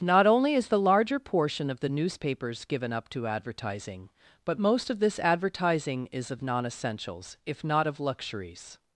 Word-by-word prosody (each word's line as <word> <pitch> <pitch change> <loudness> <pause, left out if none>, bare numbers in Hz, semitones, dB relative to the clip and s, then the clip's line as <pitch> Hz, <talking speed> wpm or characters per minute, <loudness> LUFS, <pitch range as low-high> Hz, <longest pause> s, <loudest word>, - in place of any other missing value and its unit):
Not 185 +3 +7
only 255 +7 +6
is 250 -2 +1
the 215 -3 +4
larger 205 +8 +5
portion 155 - 0
of 130 -2 -5
the 145 - -2
newspapers 135 -7 -3
given 125 -5 -3
up 115 0 -5
to 120 -3 -5
advertising, 105 -3 -7 0.4
but 170 - -1
most 220 +5 +2
of 260 - -2
this 215 -1 +2
advertising 170 -7 +1
is 125 -1 -7
of 130 - -8
non 125 -2 -1
essentials, 110 -7 -7
if 150 +1 -7
not 155 0 +2
of 150 -1 -4
luxuries. 105 -10 -7
145 Hz, 175 wpm, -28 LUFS, 120-190 Hz, 0.4 s, Not